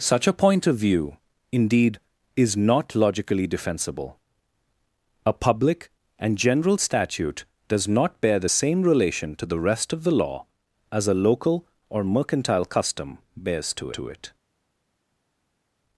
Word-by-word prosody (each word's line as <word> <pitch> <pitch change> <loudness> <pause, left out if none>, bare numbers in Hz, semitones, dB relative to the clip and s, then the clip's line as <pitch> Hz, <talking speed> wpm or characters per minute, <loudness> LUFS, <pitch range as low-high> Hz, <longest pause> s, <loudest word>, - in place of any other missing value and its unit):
Such 125 0 +3
a 195 - +4
point 195 0 +4
of 160 -8 +3
view, 90 -9 0 0.3
indeed, 120 -2 +3 0.4
is 115 -5 +3
not 115 +9 +2
logically 105 -2 +1
defensible. - - -5 1.1
A - - +4
public 135 +9 0 0.3
and 105 -1 -2
general 155 - +3
statute - - -1 0.2
does 105 -2 0
not 120 +13 +1
bear 105 -3 +3
the 90 -1 -2
same 155 - +2
relation 120 - +1
to - - -8
the 85 -1 -3
rest 110 - 0
of 160 0 -5
the 175 -2 +3
law 70 0 -2 0.5
as 105 -1 -1
a 95 -2 +3
local 165 - +1 0.2
or 105 -2 -2
mercantile 120 - 0
custom - - -3 0.2
bears - - -4
to - - -9
to - - -9
it. - - -14
115 Hz, 140 wpm, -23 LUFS, 100-150 Hz, 1.1 s, a